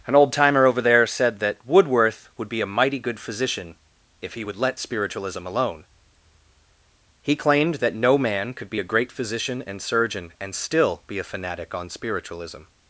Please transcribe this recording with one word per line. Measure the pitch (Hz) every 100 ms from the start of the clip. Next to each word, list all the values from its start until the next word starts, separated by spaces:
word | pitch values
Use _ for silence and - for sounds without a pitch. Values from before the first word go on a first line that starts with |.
| -
An |
old | 143 143
timer | 143 143 139
over | 131 123
there | 117 120
said | 117 - 123 104
that | 104 -
Woodworth | 120 175 165 123 110 - -
would | - 107
be | 113
a |
mighty | 101 104 135 135
good | 120 110
physician | - 107 123 - 87 82 _ _ _ _
if | 92
he | 117
would | 104 95
let | 127 127
spiritualism | - 113 101 - 98 90 90
alone. | 107 123 80 - _ _ _ _ _ _ _ _ _ _ _ _ _
He | - 147
claimed | 151 143 160 151
that | 120 104
no | 123 143
man | 123 101 107
could | 127 101
be | 107
a |
great | 87 110 123
physician | - 113 113 - 127
and | 127 98
surgeon | - 117 117 104 85 _
and | 98
still | 95 - 160 131 - -
be | 101
a |
fanatic | 90 95 92 87 82
on | 92 87
spiritualism. | - 117 98 - 85 82 67 - _